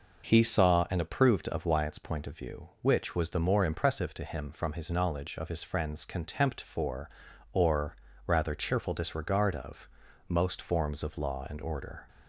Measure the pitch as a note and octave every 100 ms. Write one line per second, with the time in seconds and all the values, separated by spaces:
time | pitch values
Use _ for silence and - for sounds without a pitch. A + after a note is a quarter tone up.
0 | - - - A2+ A2+ - F#2 F2 E2+ F2+
1 | E2 - C3 G2+ - E2 E2+ D#2 D2+ -
2 | - D#2 D2+ - B1 G#1 D#2 _ B2+ B2
3 | - F2 E2 E2+ E2+ G2+ F2 D#2 C#3 -
4 | F2 - D#2 D#2+ D2 - D#2+ D2+ D#2 F2
5 | F2+ C#2+ C#2+ - D2+ E2 - F2+ D2+ D2+
6 | - F#2 D#2+ - C3+ - - - D2 B1+
7 | D2 - - - - F#2+ E2+ D2+ D2 -
8 | - - - E2 D#2 D2 - B2+ - F2
9 | E2 D#2+ D#2 G2 G#2 C#2+ C2 - - -
10 | - - - F2 F2+ - - E2+ D2+ D2
11 | D2 - C#2+ C2+ C#2 D2+ D2 D2 - -
12 | - -